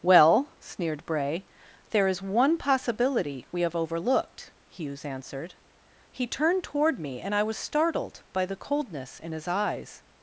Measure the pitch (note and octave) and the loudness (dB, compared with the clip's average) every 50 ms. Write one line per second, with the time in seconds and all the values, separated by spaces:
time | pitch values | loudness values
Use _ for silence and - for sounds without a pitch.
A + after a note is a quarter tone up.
0 | - F3 F#3 E3+ D#3 D#3+ F3+ B3+ C#4+ - - _ - - - - F3 D#3+ D#3 D3+ | 6 8 8 10 10 10 8 6 2 -2 -10 _ -18 -14 -6 -4 -2 -2 -2 -4
1 | - - D#3+ D3+ C#3 C#3 D#3 F#3+ - _ - - - - - - _ _ - G#3+ | -4 -2 -2 0 0 -2 -2 -4 -8 _ -20 -20 -20 -20 -20 -20 _ _ 2 2
2 | G3 F#3+ F#3 F#3 F#3+ G3 F#3+ A3+ C4 C#4+ E4 D#4+ - C#4+ C4+ B3+ - - A3 - | 2 2 0 -2 -4 -2 2 2 4 4 2 0 2 0 0 2 0 -4 -2 0
3 | A#3+ C#4 C#4 A3+ E3 D3 C#3 C3 - - - F3 E3+ E3 E3 E3+ E3 D#3+ E3 E3+ | 0 0 2 0 -2 -2 -6 -8 -10 -6 -2 -2 -2 0 0 -2 -2 -2 -4 -2
4 | F3 A#3 C4+ - - - - - - - _ _ _ _ - - E3 C#3 C#3+ D3+ | 0 2 2 0 0 -2 -14 -20 -20 -20 _ _ _ _ -12 -8 -8 -8 -8 -8
5 | - D3 C3+ C3 B2+ - - C3+ D3+ F#3 - _ _ _ _ _ _ _ _ _ | -8 -8 -8 -8 -8 -10 -10 -10 -10 -10 -14 _ _ _ _ _ _ _ _ _
6 | - _ - - B3+ A#3 - - D4+ E4 F#4 F#4+ E4 - - C#4+ D4 D#4+ C#4 G3+ | -20 _ -6 -6 -6 -6 -2 0 0 2 2 0 -2 -2 -2 2 2 2 0 -2
7 | D#3 C#3 B2+ A#2+ - G3 G#3 G3+ G#3+ A3 A3 - - - - D4 D#4+ E4+ C#4+ E3 | -6 -6 -6 -6 -6 -2 -2 0 0 -2 -4 -6 -8 -2 0 0 0 2 0 -2
8 | A#2 F#2+ - - - _ - F#3+ F#3 F#3 G3 - - - C#4+ D4 C#4 A3 E3 C#3 | -4 -4 -10 -16 -20 _ -2 -2 -2 -2 -4 -10 -4 -2 -2 -2 -2 -4 -6 -10
9 | C3 - - - - E3+ D#3+ D#3+ D3+ F3 F3 G3+ G#3 F3+ C3 B2+ B2+ - - - | -10 -10 -14 -12 -10 -8 -8 -6 -4 -4 -2 -2 0 -2 -2 -4 -8 -12 -18 -20
10 | _ _ _ _ | _ _ _ _